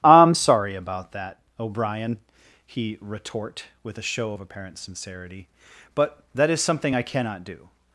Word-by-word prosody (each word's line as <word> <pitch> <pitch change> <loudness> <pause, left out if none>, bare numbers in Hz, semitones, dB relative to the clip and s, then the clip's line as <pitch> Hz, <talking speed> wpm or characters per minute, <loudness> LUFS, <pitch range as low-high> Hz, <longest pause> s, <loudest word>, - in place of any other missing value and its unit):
"I'm 165 +2 +11
sorry 100 -12 +3
about 95 -1 -9
that, 95 -1 -10 0.2
O'Brien," 110 0 -4 0.5
he 110 -3 -6
retort, 105 +1 -9 0.2
with - - -12
a - - -11
show 110 -3 -3
of 105 -1 -10
apparent 95 -2 -14
sincerity, 90 0 -12 0.5
"but 145 0 0
that 150 +4 +4
is 160 -1 +2
something 150 -5 +1
I 125 - +1
cannot 110 -8 -4
do." 95 -3 -16
105 Hz, 150 wpm, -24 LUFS, 95-130 Hz, 0.5 s, I'm